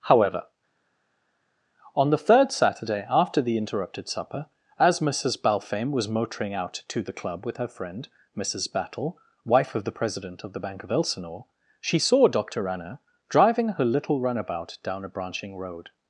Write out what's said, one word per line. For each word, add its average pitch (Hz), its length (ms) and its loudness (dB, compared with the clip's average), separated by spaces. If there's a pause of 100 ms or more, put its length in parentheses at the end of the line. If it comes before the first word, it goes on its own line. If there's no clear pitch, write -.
However, 110 380 4 (1500)
on 143 140 4
the 147 80 4
third 247 360 6
Saturday 104 560 0
after 151 320 4
the 117 160 0
interrupted 104 500 -4
supper, - 400 -8 (320)
as 170 220 4
Missus 139 360 0
Balfame 107 540 0
was 120 160 0
motoring 110 460 -4
out 92 340 -6
to - 160 -4
the - 100 -8
Club 90 320 -8
with 120 120 -6
her 123 100 -4
friend, 92 400 -10 (280)
Missus 98 320 -6
Battle, 117 500 -6 (280)
wife 123 300 2
of 104 100 -2
the 117 60 -2
President 95 520 -6
of 95 100 -14
the - 60 -8
Bank 98 240 -8
of 95 80 -10
Elsinore, 95 540 -4 (360)
she - 180 0
saw 254 280 6
Doctor 110 400 -2
Anna 92 320 -8 (300)
driving 226 400 4
her 165 160 0
little 131 360 0
runabout 101 600 -4
down 95 220 -6
a 92 40 -10
branching 92 480 -8
road. 90 340 -10 (180)